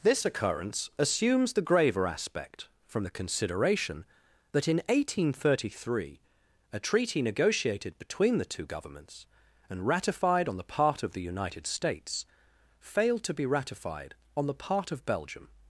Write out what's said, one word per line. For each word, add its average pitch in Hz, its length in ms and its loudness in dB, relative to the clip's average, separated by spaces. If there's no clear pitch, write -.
This 226 220 4
occurrence 98 720 -2
assumes 247 560 2
the - 80 2
graver 147 460 4
aspect - 640 -8
from 104 180 -2
the 95 80 -4
consideration 95 920 -2
that 147 160 2
in 160 200 4
eighteen 220 440 2
thirty 131 480 2
three 87 400 -4
a 107 60 -6
treaty 214 440 0
negotiated 117 760 0
between 220 400 0
the 107 60 0
two - 220 -8
Governments 73 600 -12
and 92 160 -4
ratified 180 640 2
on 95 80 -6
the - 120 -10
part 147 320 2
of 107 120 -4
the 92 80 -6
United 87 440 -6
States - 600 -4
failed 226 460 0
to - 80 -4
be 143 140 -2
ratified 95 680 -4
on 143 120 0
the 139 120 -6
part 190 320 -2
of 135 140 -8
Belgium. 80 420 -4